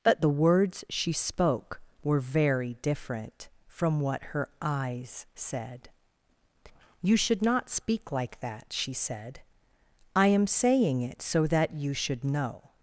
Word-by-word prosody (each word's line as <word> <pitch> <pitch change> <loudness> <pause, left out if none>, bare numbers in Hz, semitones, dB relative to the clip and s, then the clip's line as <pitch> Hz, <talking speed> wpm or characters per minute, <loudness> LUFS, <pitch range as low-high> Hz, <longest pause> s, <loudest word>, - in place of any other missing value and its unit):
But 230 -5 +5
the 155 - +5
words 175 +6 +4
she 170 - -1
spoke 160 -4 -1 0.2
were 150 0 +2
very 130 -2 +1
different 130 -6 -5 0.2
from 160 -3 0
what 135 -2 -2
her 145 -2 -4
eyes 130 -5 -4
said. 125 -1 -8 1.1
"You 215 +5 +5
should 225 -1 +2
not 240 +3 +2
speak 225 -6 -2
like 130 -3 -4
that," 120 -1 -10
she 135 - -2
said. 125 0 -6 0.7
"I 195 +1 +7
am 200 0 +5
saying 235 - +3
it 120 +1 -7
so 160 -2 +2
that 160 0 +2
you 145 -2 -4
should 140 -1 -2
know." 140 -3 -3
145 Hz, 140 wpm, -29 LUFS, 130-175 Hz, 1.1 s, I